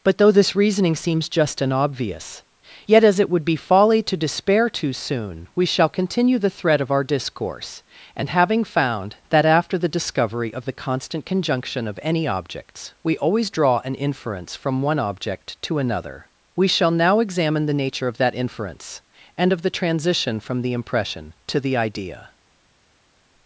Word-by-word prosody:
But 195 - +3
though 210 0 +8
this 200 -2 +5
reasoning 200 -4 +3
seems 160 0 -2
just 155 -4 0
and 135 -1 0
obvious; 130 - -3 0.4
yet 220 +2 +8
as 210 -2 +6
it 205 - +3
would 175 -3 0
be 165 -1 +1
folly 210 +7 +5
to 190 - -2
despair 195 - +1
too 150 - -3
soon, 100 - -7
we 180 - +3
shall 165 -2 +3
continue 240 +9 +1
the 200 -2 +1
thread 160 -6 +1
of 140 - -4
our 140 0 +2
discourse; 140 -1 -5 0.3
and 140 - -5
having 180 +7 +3
found, 110 - -2
that 155 -1 +5
after 170 +4 +4
the 175 -2 -2
discovery 120 - -2
of 130 -1 -9
the 130 - -7
constant 135 +4 -5
conjunction 145 -9 -2
of 105 -2 -8
any 160 0 -1
objects, 95 -3 -8
we 160 0 0
always 205 +6 0
draw 130 -8 +2
an 130 0 -6
inference 120 - -6
from 135 -1 -3
one 150 +1 0
object 100 -5 -6
to 160 - -2
another, 120 -10 -5 0.3
we 190 +2 +3
shall 170 -2 +3
now 175 +5 +4
examine 165 -8 0
the 145 -1 0
nature 135 -1 -3
of 120 -2 -5
that 125 -2 +2
inference, 110 - -8 0.4
and 180 +1 +2
of 185 -3 0
the 190 - 0
transition 165 - -1
from 125 +3 -5
the 125 0 -2
impression 80 -9 -4 0.2
to 150 - 0
the 135 -1 -2
idea. 105 -6 -5
150 Hz, 175 wpm, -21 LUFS, 125-180 Hz, 0.4 s, though